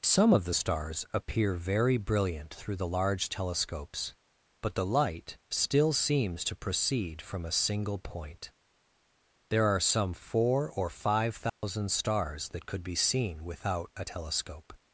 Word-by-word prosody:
Some 215 +4 +8
of 90 - +5
the 90 - -2
stars 80 -2 0
appear 105 -4 0
very 105 +9 +2
brilliant 95 -8 -1
through 100 -2 -7
the 90 -1 -3
large 95 +2 0
telescopes, 90 -5 -3 0.5
but - - -4
the 95 - 0
light 105 - 0
still 150 +3 +4
seems 115 - +2
to - - 0
proceed 90 - 0
from 85 +1 -8
a 85 - -7
single 105 +1 +1
point. 85 -5 -12 1.0
There 110 0 +3
are 100 -3 +3
some 95 +2 +4
four 125 - +1
or 95 -3 -2
five 110 +3 0
thousand 105 -2 -4
stars 90 -9 0
that - - -10
could 95 -2 -6
be 90 0 -7
seen 95 -5 +2
without 85 +1 -5
a - - -6
telescope." 80 -3 -5
95 Hz, 150 wpm, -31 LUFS, 85-110 Hz, 1.0 s, Some